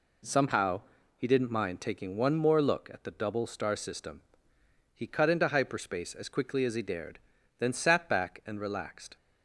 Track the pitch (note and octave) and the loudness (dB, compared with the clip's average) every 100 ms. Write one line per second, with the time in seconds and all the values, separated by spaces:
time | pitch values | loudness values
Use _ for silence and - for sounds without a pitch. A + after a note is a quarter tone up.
0 | _ _ - C#3 C#3 A2 G2 F#2 - _ | _ _ 0 2 4 4 2 0 -6 _
1 | _ _ A#2+ C3 B2 A2+ G2 F2+ - G2 | _ _ 2 4 4 0 -2 -4 -6 -6
2 | F#2+ G2 C3 D#3+ D#3 D#3 C#3+ F#2+ - - | -6 0 2 4 4 4 4 0 -4 -12
3 | - - G#2 A2+ A#2 - G#2+ G#2 - - | -12 -4 -4 -2 -6 -4 -4 -4 -6 -10
4 | - D#2 _ _ _ _ _ _ _ _ | -12 -14 _ _ _ _ _ _ _ _
5 | A#2 - D#3 E3+ D#3+ C#3+ B2+ A2 - F2+ | -6 0 2 4 2 2 0 -6 -6 -8
6 | E2+ - - - B2+ C3+ B2 A2+ G2+ E2+ | -8 -10 -6 -4 -2 0 0 -2 -4 -6
7 | D2+ D#2 _ _ _ _ B2 B2 E3+ F3 | -8 -16 _ _ _ _ -2 0 4 2
8 | - G2+ F2+ - - G#2 G2+ G2 E2 - | 4 0 0 -6 -12 -8 -6 -6 -8 -14
9 | - - _ _ | -20 -20 _ _